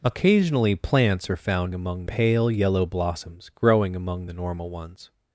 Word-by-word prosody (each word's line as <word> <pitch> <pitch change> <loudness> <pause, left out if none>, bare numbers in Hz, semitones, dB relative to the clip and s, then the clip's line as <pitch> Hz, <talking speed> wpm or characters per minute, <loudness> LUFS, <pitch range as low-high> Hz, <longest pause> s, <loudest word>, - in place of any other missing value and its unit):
Occasionally 145 - +3
plants 105 -6 +1
are 95 - -2
found 90 -3 -3
among 90 0 -7
pale 115 +2 +2
yellow 95 -4 +1
blossoms 85 0 -6
growing 110 -5 +3
among 90 0 -7
the 85 - -12
normal 85 -1 -7
ones. 85 +2 -14
90 Hz, 145 wpm, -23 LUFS, 90-115 Hz, -, Occasionally